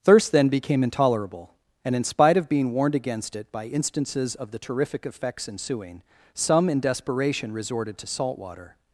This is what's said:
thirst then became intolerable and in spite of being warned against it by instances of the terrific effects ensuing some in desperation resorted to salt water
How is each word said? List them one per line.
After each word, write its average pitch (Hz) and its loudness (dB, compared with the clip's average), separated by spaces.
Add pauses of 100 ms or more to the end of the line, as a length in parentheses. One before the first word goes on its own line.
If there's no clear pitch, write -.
thirst 214 8
then 143 6
became 135 0
intolerable 110 0 (320)
and 123 0
in 123 -2
spite 151 6
of 175 -2
being 135 0
warned 143 0
against 117 -6
it 104 -12
by 110 -8
instances 139 -4
of 107 -12
the 113 -10
terrific 135 -4
effects - -8
ensuing 95 -10 (300)
some 175 4
in 139 2
desperation 131 -2
resorted 110 -6
to - -14
salt 127 -6
water 90 -16 (160)